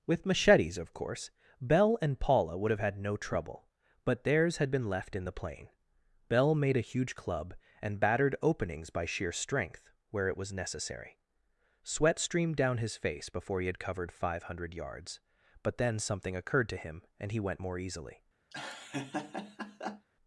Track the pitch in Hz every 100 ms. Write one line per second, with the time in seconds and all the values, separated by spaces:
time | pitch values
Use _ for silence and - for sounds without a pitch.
0 | - 170 190 180 - 185 82 87 82 -
1 | - - - _ _ _ 123 160 214 233
2 | 156 131 - 127 80 87 107 104 104 98
3 | 101 104 - 90 80 - _ _ _ _
4 | - 120 - 156 170 - 139 135 110 95
5 | - 101 90 - 87 67 - _ _ _
6 | _ _ _ 117 143 156 139 131 - 123
7 | 127 - - 82 87 - _ _ 107 101
8 | 104 120 139 - 147 165 95 76 80 90
9 | 85 - 92 - - 139 90 - _ _
10 | _ 104 95 90 95 95 90 78 - 62
11 | - _ _ _ _ _ _ _ - -
12 | 151 - - 170 165 143 131 120 113 -
13 | 92 73 - 90 - 95 92 92 - 92
14 | 87 - 90 85 - 87 85 85 69 58
15 | 87 - _ _ _ - 110 - 123 107
16 | - 98 101 92 - 139 110 90 85 78
17 | _ _ 104 110 95 87 92 90 92 87
18 | 64 - _ _ _ - - - - 139
19 | - 151 151 - - - 208 - 214 -
20 | _ _